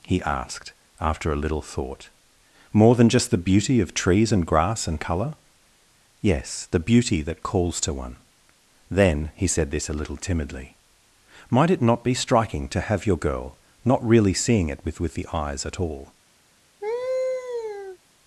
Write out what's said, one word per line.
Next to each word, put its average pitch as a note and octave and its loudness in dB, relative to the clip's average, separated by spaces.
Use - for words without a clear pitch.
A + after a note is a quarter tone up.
he F#2 0
asked, - -8
after D#2+ -2
a D2 0
little D2+ -4
thought. - -10
"More A2 8
than A#2 8
just B2 2
the - 2
beauty G2 2
of F2+ 0
trees G2+ 4
and F#2 2
grass E2+ 2
and D#2+ -4
colour?" G#2 -4
"Yes, - -2
the F2+ 0
beauty A2 2
that D#2+ -10
calls F2 -2
to - -4
one. B1+ -10
"Then," E2 2
he F#2+ -2
said D#2 -2
this D2 -6
a D#2 -4
little D2+ -8
timidly C#2 -6
"might D3 2
it F#3 0
not A#2 2
be B2 0
striking A2 0
to F#2 -4
have G2+ -2
your F#2 2
girl, C2 -6
not A#2 2
really A2 6
seeing G2 0
it C2+ -10
with D#2+ -6
with E2+ -6
the E2+ -8
eyes D2 -6
at - -10
all? D2 -8